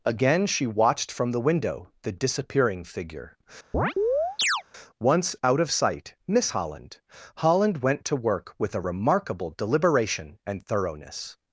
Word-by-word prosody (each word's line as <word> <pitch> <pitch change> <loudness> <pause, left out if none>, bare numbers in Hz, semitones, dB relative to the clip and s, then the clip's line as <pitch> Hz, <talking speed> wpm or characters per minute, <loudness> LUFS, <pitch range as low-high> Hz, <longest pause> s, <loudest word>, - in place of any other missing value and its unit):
Again 135 - +3
she 145 - +1
watched 110 -1 +2
from 120 -1 -2
the 120 +1 -2
window 160 +1 0
the - - -5
disappearing 130 -3 0
figure. 85 -2 -11 1.6
Once 180 +1 +2
out 130 +5 +4
of 170 - +1
sight - - 0
Miss 240 +6 +3
Holland - - -6 0.3
Holland 175 +2 +3
went 135 +3 0
to 150 - +1
work 120 -4 -2
with - - -3
a 90 - -3
remarkable 90 - -1
deliberation 110 - +1
and 100 -3 -7
thoroughness. 80 - -5
125 Hz, 130 wpm, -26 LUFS, 95-160 Hz, 1.6 s, out